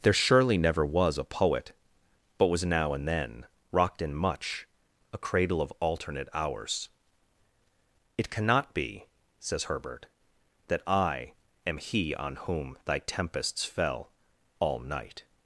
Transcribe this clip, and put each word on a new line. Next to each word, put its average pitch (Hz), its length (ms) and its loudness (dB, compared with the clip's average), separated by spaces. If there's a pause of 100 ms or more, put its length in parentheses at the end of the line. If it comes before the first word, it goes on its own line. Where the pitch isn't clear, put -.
There 107 100 8
surely 127 440 6
never 80 280 4
was 80 320 2
a 69 60 -4
poet 73 500 0 (640)
but 95 100 6
was 87 180 0
now 80 280 2
and 69 140 -4
then 65 380 -4 (260)
rocked 90 300 2
in 76 140 -4
much 82 520 -2 (460)
a 107 40 -12
cradle 90 440 0
of 71 180 -2
alternate 73 540 -4
hours. 71 560 -6 (1300)
"It - 120 -2
cannot 113 440 2
be," 80 320 -6 (340)
says - 260 -4
Herbert, 64 420 -8 (600)
"that 85 200 0
I 85 460 2 (340)
am 80 100 -2
he 82 380 -2
on 69 220 -6
whom 71 480 -4
Thy 71 140 0
tempests - 680 -4
fell 69 460 -4 (480)
all 71 200 0
night." 64 440 -8 (220)